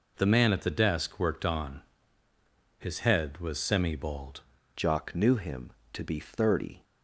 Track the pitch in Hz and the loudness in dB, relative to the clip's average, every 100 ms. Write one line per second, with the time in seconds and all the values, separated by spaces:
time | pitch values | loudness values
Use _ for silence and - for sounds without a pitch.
0 | _ - 101 117 117 95 - 76 110 82 | _ 0 4 6 6 4 0 2 2 2
1 | - - 87 - 90 80 71 67 _ _ | -4 -2 -2 0 -2 -2 -4 -10 _ _
2 | _ _ _ _ _ _ _ _ 90 - | _ _ _ _ _ _ _ _ -10 -2
3 | 117 92 76 78 82 73 - 98 87 76 | 2 2 0 -6 -6 -6 0 0 2 -2
4 | 76 71 67 - _ _ _ - 85 78 | -6 -8 -10 -14 _ _ _ -4 0 0
5 | - 85 110 123 82 65 62 - _ - | -2 0 2 2 -2 -10 -12 -20 _ -10
6 | 80 76 - - 110 85 50 - _ _ | -6 -6 -6 0 2 2 -2 -12 _ _